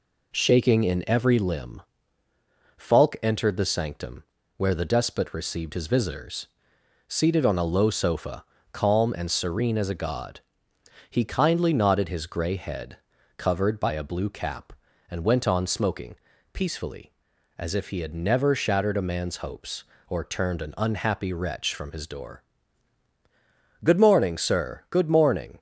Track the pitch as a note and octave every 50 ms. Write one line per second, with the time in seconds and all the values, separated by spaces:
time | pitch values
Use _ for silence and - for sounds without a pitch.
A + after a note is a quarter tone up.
0 | _ _ _ _ _ _ - - - - B2+ B2+ - B2+ A2+ A2 A2 F2+ F2+ F2+
1 | - - A2+ A#2+ A#2+ B2+ B2 A#2 G2+ F2+ E2+ C#2+ B1 B1 A1+ - - _ _ _
2 | _ _ _ _ _ _ _ _ _ _ _ _ _ _ _ _ - - A#2 A#2+
3 | D3 D3+ - - - A2 A2 - - A2 F#2 G2 G2 - - - D#2+ D2+ C#2+ _
4 | - B1 A#1+ - - _ _ _ _ _ _ - F#2+ G2 F#2 D2+ F2 D#2+ A#2 A#2+
5 | A#2 - - - F#2 - - E2 - - - E2+ E2 D2+ - F2+ D#2+ D#2 A#2+ C3
6 | G#2+ E2+ C#2 - - - - - - _ _ _ _ _ _ _ _ _ _ _
7 | _ _ - - D#3 D#3+ D#3+ E3 C3+ A2+ F#2+ F2+ F2 E2 E2+ F#2+ G#2 A2 G#2 -
8 | - F2 E2 D#2 - - - - - _ _ _ _ _ - - - G2+ G#2 A2
9 | A2+ A#2 - E2+ F2 E2+ - - - F2 E2 G#2 B2 A#2 A2 G#2+ G2+ F#2+ F#2+ -
10 | E2 D#2 D#2 B1+ A#1 G1+ - - _ _ _ _ _ _ _ _ _ - _ -
11 | - _ - B2+ A2+ - - - C#3 D#3+ E3+ E3+ F3 E3+ D#3 A#2+ G#2 G2+ F#2+ F#2+
12 | G2 D#2+ F2 E2 D#2 - - E2+ E2 F2 F#2+ F#2 - - C#2+ C2 B1 C2 - _
13 | _ _ _ _ _ _ _ - - F#2+ F2+ F2 F#2+ G#2 A2+ G#2+ - A2+ D#2 D#2
14 | D2+ D2 F2 F2 G2 G#2 - - - D#2+ - - - - - _ _ _ _ _
15 | _ _ F2 E2+ E2 G#2 B2 B2+ - A2 F#2 F2+ F#2 F#2 - - G#2 F#2+ F2 -
16 | B1+ A#1+ B1+ _ _ _ _ _ _ _ _ - F#3+ E3+ - - - C#2+ G#1+ G1+
17 | - _ _ _ _ _ _ _ _ _ _ - - E2 F2+ G2+ - - G2 F2+
18 | E2 D2+ D#2 E2 E2+ G2 A#2 B2+ C3+ C#3+ C#3 C3+ - - G2+ G2 G2 G#2 G2 G2+
19 | F#2 F2+ F2 F2 F2+ F2 - - - C#2+ - - - - - - - _ _ _
20 | _ _ F2+ E2+ D#2+ _ - - F#2+ F2+ F2+ E2 D#2 D2+ - - A2 A2+ G#2+ G2
21 | - A2 G2+ - G2+ F#2 F2+ E2+ F2+ E2+ B1 - - - - - D2 D2 - D#2
22 | C#2+ - D2 C#2 B1+ A1+ - - _ _ _ _ _ _ _ _ _ _ _ _
23 | _ _ _ _ _ _ _ _ _ _ _ _ _ _ _ _ G#2 G#2+ E3+ F3
24 | A3 G#3+ G3+ C#3+ G2+ F2+ E2 D#2 - - G#2 F2+ D2 B1 A1+ - _ _ - F3+
25 | F3 D3+ D#3+ D#3+ D#3 C#3 G#2+ D#2 A#1+ G#1+ - -